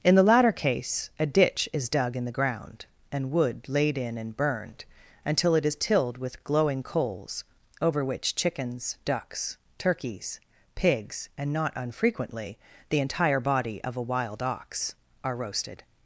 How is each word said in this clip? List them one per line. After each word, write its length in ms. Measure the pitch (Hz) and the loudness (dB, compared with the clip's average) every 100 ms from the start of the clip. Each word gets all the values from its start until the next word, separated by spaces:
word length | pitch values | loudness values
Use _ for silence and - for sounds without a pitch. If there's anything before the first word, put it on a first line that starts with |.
In 120 | 175 | 8
the 80 | 190 | 8
latter 280 | 190 240 247 | 8 8 6
case, 600 | - 143 127 - - - - | 2 0 0 -2 -4 -6 -2
a 80 | 151 | 2
ditch 420 | 185 185 - - | 4 4 2 -4
is 140 | 151 123 | -4 -2
dug 280 | 147 123 | 0 0
in 100 | 123 | -2
the 60 | 123 | -4
ground, 540 | 120 135 110 - 113 - _ _ | -2 -2 -2 -12 -16 -20 _ _
and 200 | 143 131 | -4 0
wood 380 | 160 135 117 - | 2 2 0 -2
laid 300 | 143 151 135 | 2 2 0
in 180 | 120 117 | -4 -4
and 180 | 113 | -6
burned 500 | 110 147 117 98 - - - - _ | -2 -2 -2 -8 -16 -20 -20 -20 _
until 300 | - 151 175 | -2 2 4
it 100 | 160 | 4
is 120 | 147 | 2
tilled 420 | - - 208 123 123 | -2 2 4 2 -2
with 260 | 127 - | -8 -8
glowing 380 | - 151 151 135 | 0 2 2 0
coals, 640 | 127 165 123 95 - - - _ _ - | -2 -2 -2 -4 -10 -12 -12 _ _ 0
over 220 | 165 147 | 0 2
which 300 | 135 120 - | -2 -2 -4
chickens, 640 | - 175 - 123 123 - - | 0 -2 -2 -6 -4 -8 -6
ducks, 520 | - 123 - - - - _ _ | -4 -4 -4 -8 -8 -8 _ _
turkeys, 640 | 185 170 127 95 - - _ _ _ | -2 0 -4 -8 -10 -12 _ _ _
pigs, 560 | - 185 123 104 - - - | 0 2 2 -4 -12 -12 -6
and 160 | 143 | -4
not 200 | 151 156 | -2 -2
unfrequently 840 | - 123 - 233 226 - 113 101 107 - - _ | -4 -8 0 0 0 -8 -6 -8 -12 -20 -20 _
the 100 | 151 | 0
entire 400 | 135 - 165 135 | 0 2 2 2
body 400 | 127 135 117 104 | 2 0 0 -6
of 120 | - | -6
a 60 | 123 | -6
wild 400 | 120 127 117 107 | -4 -2 -4 -4
ox, 540 | 127 110 - - - - _ _ | -4 -4 -8 -6 -6 -8 _ _
are 120 | 135 | -6
roasted. 480 | 123 110 - - 104 _ _ | -4 -4 -6 -8 -14 _ _